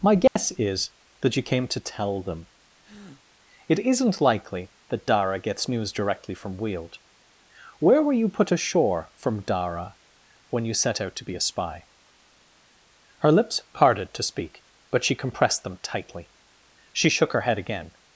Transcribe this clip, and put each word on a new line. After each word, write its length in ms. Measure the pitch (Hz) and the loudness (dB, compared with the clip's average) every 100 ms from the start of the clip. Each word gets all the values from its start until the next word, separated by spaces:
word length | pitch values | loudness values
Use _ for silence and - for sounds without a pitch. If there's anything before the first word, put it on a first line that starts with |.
My 140 | 196 | 6
guess 360 | 202 254 - - | 6 4 4 -4
is 400 | - 104 95 - _ _ _ | -2 -2 -2 -6 _ _ _
that 140 | 131 | 0
you 80 | 135 | 0
came 240 | 120 127 127 | 0 -2 -2
to 120 | - | -6
tell 440 | - - 101 98 | -8 -6 -4 -4
them. 240 | 92 82 85 _ _ _ _ 208 196 139 _ _ _ _ - | -6 -8 -12 _ _ _ _ -20 -20 -20 _ _ _ _ 0
It 100 | 170 | 2
isn't 420 | 233 254 254 - | 2 2 2 4
likely 520 | 139 107 - 92 90 _ _ | 2 2 -4 -10 -10 _ _
that 180 | 113 - | -6 0
Dara 320 | 107 95 95 | 2 2 -2
gets 300 | 110 98 - | -4 -4 -4
news 240 | 120 104 | -4 -4
directly 420 | - 101 95 - | -2 -2 -4 -8
from 220 | 92 101 95 | -10 -10 -8
Weald. 420 | 110 92 82 - _ _ _ _ _ - - - | -6 -6 -10 -18 _ _ _ _ _ -20 -20 2
Where 240 | 202 285 | 6 6
were 120 | 294 | 4
you 160 | 247 226 | 2 0
put 200 | - - | 0 0
ashore 600 | - - 180 120 87 - | 2 2 2 2 0 -6
from 280 | - 131 107 | -6 -4 -4
Dara, 540 | 95 95 90 85 87 - _ _ _ _ _ | -2 -2 -2 -6 -10 -16 _ _ _ _ _
when 160 | 120 | -4
you 80 | 113 | -2
set 280 | 110 123 110 | 0 -2 -2
out 140 | 95 - | -6 -8
to 80 | |
be 100 | 110 | -10
a 80 | 87 | -6
spy?" 420 | - - 87 78 _ _ _ _ _ _ _ _ _ _ _ _ _ _ | -4 -4 -6 -8 _ _ _ _ _ _ _ _ _ _ _ _ _ _
Her 120 | 151 | 4
lips 340 | 170 240 - - | 4 2 -4 -8
parted 400 | - 139 101 92 | 4 4 4 -4
to 80 | - | -4
speak, 420 | - - 87 - _ _ _ | -4 -4 -10 -14 _ _ _
but 140 | 123 | -2
she 100 | - | 0
compressed 480 | 131 127 - 123 - | -2 -4 0 0 0
them 160 | 101 90 | -6 -10
tightly. 480 | - 104 - 87 85 _ _ _ _ _ _ | -8 -8 -8 -16 -16 _ _ _ _ _ _
She 200 | - 160 | 0 0
shook 240 | - 156 | 2 0
her 80 | 117 | 0
head 160 | 117 104 | 0 -4
again. 320 | 92 98 82 _ _ | -4 -8 -10 _ _